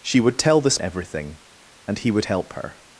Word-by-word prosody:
She - - +3
would 125 +1 +2
tell 155 0 +5
this 140 -1 +3
everything 85 -5 -8 0.5
and 100 +1 -4
he 120 - 0
would 105 0 +1
help 95 -5 -4
her. - - -12
105 Hz, 200 wpm, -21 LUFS, 90-125 Hz, 0.5 s, tell